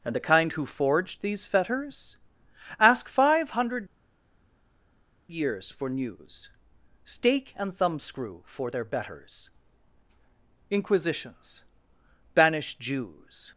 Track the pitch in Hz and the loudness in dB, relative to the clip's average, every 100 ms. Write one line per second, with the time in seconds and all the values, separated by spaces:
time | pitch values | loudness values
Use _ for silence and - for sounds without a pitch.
0 | 120 123 - 160 165 - 131 - 139 156 | -4 -4 4 4 4 -2 -8 0 2 2
1 | 185 - 208 208 - 190 185 254 285 - | 0 -6 -4 -4 2 2 2 -4 -4 -6
2 | - - - _ _ _ - - 220 247 | -6 -10 -20 _ _ _ -20 4 6 6
3 | - - 277 320 311 220 240 247 196 _ | 2 4 4 4 2 -2 -2 -4 -10 _
4 | _ _ _ _ _ _ _ _ _ _ | _ _ _ _ _ _ _ _ _ _
5 | _ _ - 165 143 101 - - 135 131 | _ _ -14 -2 -2 -2 -6 -4 -4 -4
6 | 123 90 - - - _ _ _ _ _ | -6 -8 -14 -12 -14 _ _ _ _ _
7 | - - 240 269 - - 196 180 180 156 | -8 2 2 2 -2 -8 -8 0 0 0
8 | - - 113 87 - - 123 127 107 127 | -6 -6 -10 -10 -16 -8 -6 -4 -4 -6
9 | 104 73 67 - - _ _ _ _ _ | -6 -14 -10 -10 -10 _ _ _ _ _
10 | _ _ _ _ _ _ _ 202 196 196 | _ _ _ _ _ _ _ -4 2 0
11 | 160 147 127 - - - _ _ _ _ | 2 -2 -6 -10 -10 -10 _ _ _ _
12 | _ _ _ - 160 156 - - 120 135 | _ _ _ 4 4 4 -4 -4 -6 -6
13 | 104 73 - - - | -6 -14 -14 -10 -8